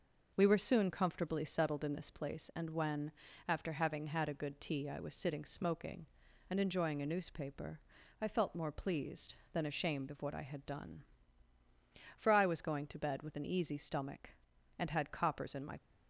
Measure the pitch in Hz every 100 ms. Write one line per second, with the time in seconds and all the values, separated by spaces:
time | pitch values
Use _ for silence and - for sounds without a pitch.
0 | _ _ _ - 196 208 - 240 190 -
1 | 180 - 165 160 156 - 156 147 147 147
2 | - - 147 160 - - 165 160 156 147
3 | 147 - - - - 165 - 147 160 151
4 | 151 160 151 143 143 143 - 147 139 147
5 | 85 - 180 151 147 - 180 165 - -
6 | 160 - - - - 190 196 180 160 147
7 | 143 175 175 - 139 - 160 156 - -
8 | - - 214 - 196 175 156 - 196 160
9 | 143 - - - - 165 151 - 175 143
10 | 135 147 143 151 135 143 - 139 - 160
11 | 135 - _ _ - _ _ _ _ -
12 | - - 226 208 190 160 - 147 143 156
13 | 151 135 151 151 143 185 156 147 - 147
14 | 139 - - - _ _ _ - 165 156
15 | 143 - 165 - 147 139 147 - _ -